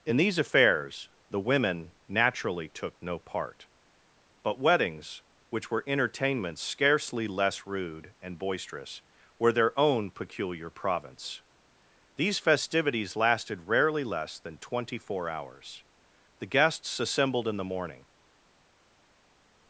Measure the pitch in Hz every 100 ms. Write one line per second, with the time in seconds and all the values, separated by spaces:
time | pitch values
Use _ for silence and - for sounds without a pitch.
0 | - 123 196 170 - 143 117 82 69 -
1 | - _ _ 101 101 139 107 87 82 _
2 | - 104 120 - 113 87 80 - 90 _
3 | 87 85 - 92 71 - - _ _ _
4 | _ _ _ _ 107 123 139 170 98 78
5 | - - _ _ _ 113 - 110 - 139
6 | 120 - 135 131 90 80 - - 139 147
7 | - 120 110 95 98 - 98 98 87 80
8 | 76 _ 90 85 95 92 - 73 67 -
9 | _ _ _ _ 117 117 113 - 151 123
10 | 98 - 95 - 95 87 82 - 98 87
11 | 69 62 - - _ _ _ _ _ _
12 | _ - 185 196 165 143 - 160 147 120
13 | 98 107 113 113 - 98 85 117 156 156
14 | 123 85 76 - 85 80 - 120 117 117
15 | - 95 85 80 67 65 - - _ _
16 | _ _ _ _ 104 135 160 - - -
17 | 117 - 135 123 113 104 95 92 87 65
18 | 65 _ _ _ _ _ _ _ _ _
19 | _ _ _ _ _ _